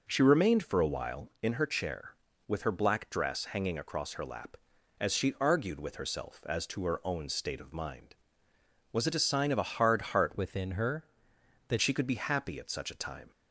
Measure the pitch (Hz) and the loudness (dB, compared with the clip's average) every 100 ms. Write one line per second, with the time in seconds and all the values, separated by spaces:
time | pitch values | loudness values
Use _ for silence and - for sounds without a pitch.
0 | - - 135 147 202 226 - 90 78 135 | -4 6 8 8 6 4 2 2 2 0
1 | 120 127 - _ - 120 151 - 82 50 | -4 -6 -12 _ -2 0 -2 -2 -4 -6
2 | - _ _ _ - 104 113 90 104 101 | -12 _ _ _ -4 0 0 2 2 2
3 | - 92 71 65 - 104 95 78 - 78 | -2 -2 -2 -2 -6 -2 -2 -4 -4 -6
4 | 73 - 69 60 58 - _ _ _ _ | -6 -8 -8 -8 -12 -20 _ _ _ _
5 | 101 - 135 - 139 170 98 69 73 - | -2 0 0 2 2 2 0 -6 -8 -6
6 | 69 71 - - - 82 - - 90 85 | -6 -6 -10 -14 -4 -4 -4 -2 -2 0
7 | 92 85 71 - - 67 - 80 76 64 | -2 -4 -4 -6 -4 -8 -10 -6 -6 -8
8 | - - _ _ _ _ _ _ _ 113 | -18 -20 _ _ _ _ _ _ _ -2
9 | 147 160 - 139 147 120 92 - 113 113 | 0 0 0 2 2 0 -2 2 4 4
10 | - 101 85 107 95 98 95 92 117 156 | 2 2 2 0 -4 -2 -2 -2 -2 -2
11 | _ _ _ _ _ _ _ 113 - 139 | _ _ _ _ _ _ _ 0 2 0
12 | 131 113 - 143 - 69 - - - - | 0 -2 0 -2 -2 -8 -8 -8 -8 -8
13 | - 65 - _ _ | -10 -10 -16 _ _